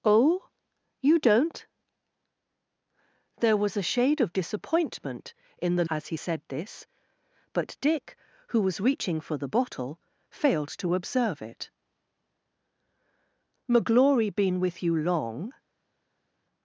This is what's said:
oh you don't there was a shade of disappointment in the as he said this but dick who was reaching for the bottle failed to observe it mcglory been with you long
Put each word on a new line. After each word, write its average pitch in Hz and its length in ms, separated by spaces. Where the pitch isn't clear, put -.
oh 262 460
you 311 200
don't 262 480
there 220 180
was 202 220
a 196 60
shade 277 360
of - 140
disappointment - 1000
in 175 160
the 175 140
as 156 180
he 160 100
said 156 340
this 151 380
but 156 280
dick - 360
who 226 140
was 190 180
reaching 190 400
for 151 160
the 147 120
bottle 156 520
failed 156 380
to 175 160
observe 185 480
it - 260
mcglory 240 680
been 185 240
with 180 240
you 170 140
long 156 560